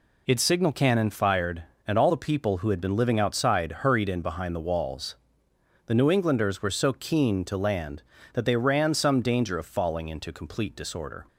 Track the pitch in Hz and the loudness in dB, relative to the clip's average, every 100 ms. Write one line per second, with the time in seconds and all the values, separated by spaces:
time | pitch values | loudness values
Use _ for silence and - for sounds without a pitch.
0 | _ _ - 123 - 180 180 - 139 117 | _ _ -2 0 2 2 2 4 4 4
1 | 107 - 101 95 87 87 - _ - 107 | 2 2 2 2 0 -6 -12 _ -2 2
2 | 151 160 - 147 110 92 107 92 95 101 | 4 2 -2 -2 0 0 0 0 0 0
3 | 120 110 101 - 127 98 82 - 135 120 | 2 2 2 0 0 0 -2 -2 2 2
4 | 98 90 85 85 90 82 82 87 69 67 | 2 -2 -4 -4 -6 -4 -2 -2 -2 -6
5 | - - _ _ _ _ _ _ - 117 | -12 -14 _ _ _ _ _ _ 0 2
6 | 143 196 170 127 104 95 101 - 143 - | 4 4 2 2 0 -2 -4 0 -2 -2
7 | - 160 127 95 87 98 104 95 76 73 | -2 0 2 0 -2 -2 -2 -2 -6 -12
8 | _ - - - 113 120 127 143 156 151 | _ -20 -6 -2 0 0 2 2 2 2
9 | 147 131 120 120 104 85 - - 87 82 | 2 2 2 0 0 -4 -4 -2 -2 -2
10 | 80 78 82 - 85 - 107 - 80 90 | -6 -8 -10 -12 -10 -6 -6 -6 -10 -8
11 | 71 50 - | -10 -12 -16